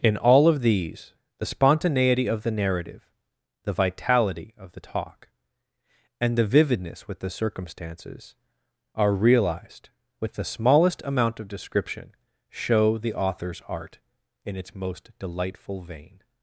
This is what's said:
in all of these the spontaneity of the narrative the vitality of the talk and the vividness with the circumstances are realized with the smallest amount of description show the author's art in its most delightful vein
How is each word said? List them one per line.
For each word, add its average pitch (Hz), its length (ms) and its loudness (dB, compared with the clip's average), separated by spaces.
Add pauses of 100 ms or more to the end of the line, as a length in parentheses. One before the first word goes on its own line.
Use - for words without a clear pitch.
in 107 160 4
all 135 300 6
of 151 140 2
these 101 520 0 (240)
the - 80 -6
spontaneity 131 800 2
of 107 160 -2
the 117 80 -2
narrative 98 600 -4 (540)
the 101 80 -2
vitality 98 840 -2
of 92 140 -18
the - 80 -16
talk - 520 -8 (920)
and 120 180 2
the 113 80 4
vividness 107 640 0
with 98 100 -8
the 98 100 -6
circumstances 90 1080 -8 (580)
are 104 180 0
realized 101 760 0 (320)
with 117 140 -6
the 98 100 -6
smallest 147 600 2
amount 123 360 0
of 98 80 -12
description - 640 -6 (360)
show 110 480 2
the 110 160 -4
author's 92 540 -4
art 82 320 -10 (460)
in 98 100 -6
its 95 180 -10
most 92 460 -8
delightful 92 640 -8
vein 82 420 -16 (200)